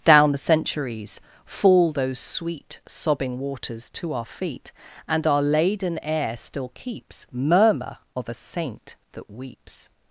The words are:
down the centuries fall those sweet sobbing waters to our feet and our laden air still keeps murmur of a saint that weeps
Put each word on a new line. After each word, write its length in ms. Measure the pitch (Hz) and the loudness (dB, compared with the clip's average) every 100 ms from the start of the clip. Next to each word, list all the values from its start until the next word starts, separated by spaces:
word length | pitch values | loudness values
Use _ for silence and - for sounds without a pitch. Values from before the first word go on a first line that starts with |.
down 300 | - 151 151 | 8 8 6
the 60 | 143 | 2
centuries 840 | - 160 143 156 135 113 104 - - _ | 2 2 0 -6 -6 -6 -4 -4 -6 _
fall 480 | - - 196 185 170 | -16 2 6 6 4
those 260 | 147 131 127 | 2 -2 0
sweet 600 | - - 165 170 _ - - | 0 0 -4 -8 _ -16 -6
sobbing 520 | - - 147 127 123 | -2 0 0 -2 -4
waters 500 | 139 135 - 113 - | -6 -6 -8 -6 -4
to 220 | - 165 | -4 -4
our 120 | 131 | -6
feet 460 | 117 - 180 127 - _ - - - | -8 -6 -6 -6 -12 _ -20 -20 -4
and 180 | 160 156 | -2 2
our 160 | 143 | 2
laden 560 | 147 151 175 208 185 165 | 2 2 2 0 -4 -6
air 340 | 151 156 123 120 | -4 -4 -4 -2
still 340 | - 147 127 | -4 -4 -8
keeps 520 | - 254 180 _ - - | -10 -10 -10 _ -6 -4
murmur 640 | 123 143 180 220 156 - - _ | -2 2 6 6 2 -6 -12 _
of 140 | - 117 | -10 -6
a 60 | |
saint 600 | 120 - - 156 104 - - _ | -4 -4 -4 -6 -8 -16 -18 _
that 180 | - - | -18 -14
weeps 580 | 107 131 - - - - _ _ | -14 -14 -14 -8 -6 -6 _ _